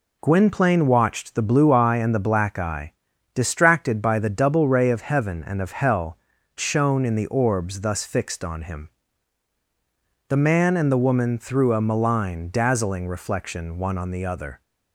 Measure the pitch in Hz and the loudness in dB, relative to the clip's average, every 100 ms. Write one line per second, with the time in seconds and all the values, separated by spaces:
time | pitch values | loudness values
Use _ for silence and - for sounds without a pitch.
0 | _ _ - 175 208 - 180 175 143 123 | _ _ 2 4 4 4 2 4 4 4
1 | 110 - - - 107 127 151 123 117 120 | 2 -2 -8 -4 2 4 6 6 4 2
2 | 113 110 101 107 104 - 85 76 76 _ | 0 0 0 0 0 -2 -6 -6 -10 _
3 | _ _ _ - 120 - 165 165 - 110 | _ _ _ -4 -2 4 4 4 0 -2
4 | 113 110 107 98 139 160 143 127 127 117 | 0 0 -2 0 2 2 2 2 2 0
5 | - 147 104 85 78 98 92 - 135 101 | -2 -2 -2 -6 -6 -6 -6 -2 0 0
6 | 82 - _ _ _ - - 156 143 135 | -2 -10 _ _ _ -8 -4 0 2 2
7 | 127 110 107 135 120 98 87 95 107 104 | 0 0 -2 0 2 0 -4 -6 -4 -4
8 | - 127 - - 87 80 80 76 78 _ | -4 -4 -4 -8 -8 -8 -10 -12 -14 _
9 | _ _ _ _ _ _ _ _ _ _ | _ _ _ _ _ _ _ _ _ _
10 | _ _ _ 139 151 165 180 180 147 131 | _ _ _ 0 2 2 2 2 2 2
11 | 127 127 120 120 - 131 127 110 110 110 | 2 0 0 -4 -4 0 2 2 0 0
12 | 113 117 95 85 85 117 120 127 107 95 | 0 0 -4 -6 -6 -2 0 0 -2 -4
13 | 90 90 - 98 - 90 82 85 92 92 | -6 -8 -6 -6 -6 -10 -10 -6 -4 -4
14 | 90 90 92 87 73 - _ _ _ | -6 -6 -6 -8 -10 -14 _ _ _